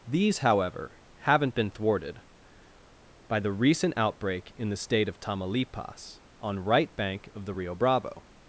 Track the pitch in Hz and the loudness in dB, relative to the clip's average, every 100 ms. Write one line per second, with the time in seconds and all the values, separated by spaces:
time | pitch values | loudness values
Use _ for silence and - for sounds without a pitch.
0 | - 151 208 196 131 104 90 - - - | -2 2 2 2 4 4 2 -6 -12 -14
1 | - - - 147 139 120 107 - 107 101 | -20 -4 2 4 4 0 -2 0 2 2
2 | - - - - - - - - - - | -2 -12 -20 -20 -20 -20 -20 -20 -20 -20
3 | - - - 110 101 98 131 165 180 135 | -20 -20 -4 -2 0 2 4 4 0 2
4 | 107 - 101 92 - - 107 101 - 113 | 0 0 -4 -4 -8 -6 -4 -4 0 2
5 | 104 - - 98 92 120 127 - - - | 2 -2 -6 -4 -2 -2 -4 -8 -12 -14
6 | - - - - 107 98 92 123 156 - | -20 -20 -20 -8 -6 -4 2 2 2 -4
7 | 101 95 - 107 98 95 90 87 123 127 | -4 -4 -10 -12 -8 -6 -6 0 2 2
8 | - - - - | -2 -14 -20 -20